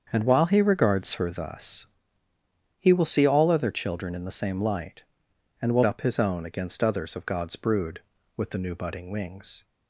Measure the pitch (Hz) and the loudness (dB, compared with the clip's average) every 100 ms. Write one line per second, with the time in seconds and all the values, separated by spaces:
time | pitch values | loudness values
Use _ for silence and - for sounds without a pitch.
0 | _ 113 113 131 165 202 202 190 110 98 | _ 0 4 4 4 4 4 4 4 2
1 | - - 87 87 80 - - - - _ | 0 -2 -4 -4 -8 -6 -6 -6 -10 _
2 | _ _ _ _ _ _ _ _ 185 180 | _ _ _ _ _ _ _ _ 4 4
3 | 165 - 143 143 160 165 113 - - 87 | 4 4 4 4 4 2 0 -2 -6 -4
4 | 92 87 90 - 101 95 107 95 85 - | -6 -6 0 0 0 -2 -2 -4 -8 -16
5 | _ _ _ _ _ _ 120 120 113 - | _ _ _ _ _ _ 0 4 2 2
6 | 131 - 104 87 82 101 90 - 113 98 | -2 0 0 -2 -6 -8 -6 0 0 0
7 | 82 - - 90 85 - 113 107 82 87 | -6 -8 -6 -6 -4 -4 -2 -2 -2 -10
8 | _ _ _ - 101 98 92 85 87 90 | _ _ _ -8 -6 -4 -6 -6 -8 -10
9 | 90 104 90 95 - - _ _ | -8 -8 -8 -10 -8 -8 _ _